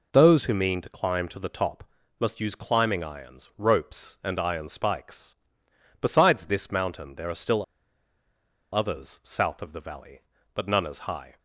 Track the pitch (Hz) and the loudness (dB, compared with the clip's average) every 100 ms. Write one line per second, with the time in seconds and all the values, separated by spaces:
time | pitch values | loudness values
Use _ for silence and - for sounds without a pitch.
0 | _ 135 165 165 - 101 95 92 - - | _ 8 8 8 4 0 0 0 -6 -6
1 | 95 90 87 98 92 - 92 - - _ | -2 0 -2 -6 -10 -2 -4 -4 -20 _
2 | _ _ 113 - 107 - - 113 113 95 | _ _ -4 -2 -6 -6 0 2 2 0
3 | 80 73 64 65 - - 107 101 - - | -4 -10 -16 -20 -20 -2 4 4 2 -12
4 | - - 95 90 87 85 76 - 107 80 | -14 -8 -6 -2 -2 -4 -8 -4 -2 -4
5 | - - - _ _ _ _ _ _ _ | -8 -18 -18 _ _ _ _ _ _ _
6 | - - 180 123 - 98 - 95 92 - | 2 6 6 4 0 -2 -2 -2 -2 -6
7 | 71 69 85 85 - 110 98 _ _ _ | -14 -10 -8 -6 -2 -2 -2 _ _ _
8 | _ _ _ _ _ _ _ 104 104 71 | _ _ _ _ _ _ _ -2 -2 -6
9 | 69 - - - 90 - 80 80 80 73 | -10 -14 -10 -2 -2 -2 -12 -12 -12 -14
10 | 69 67 _ _ _ - 95 101 82 71 | -16 -20 _ _ _ -8 0 0 0 -8
11 | - 78 65 - | -8 -8 -10 -20